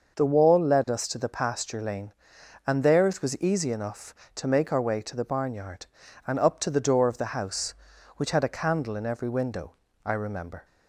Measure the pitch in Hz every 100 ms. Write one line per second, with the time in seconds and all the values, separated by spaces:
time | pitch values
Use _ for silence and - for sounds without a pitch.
0 | _ - 143 147 160 175 156 139 123 117
1 | - 120 120 - 120 - - 113 107 98
2 | 101 _ _ - - - - 135 139 165
3 | 196 190 135 135 180 196 151 110 104 -
4 | - - - - 135 135 156 139 117 110
5 | - 120 117 135 131 110 98 90 - _
6 | - - - 135 139 - - 143 135 127
7 | 123 120 117 139 98 - - - - -
8 | - - 143 160 131 - 160 160 117 104
9 | 113 117 120 123 127 101 76 _ _ _
10 | 104 107 104 98 85 - _ _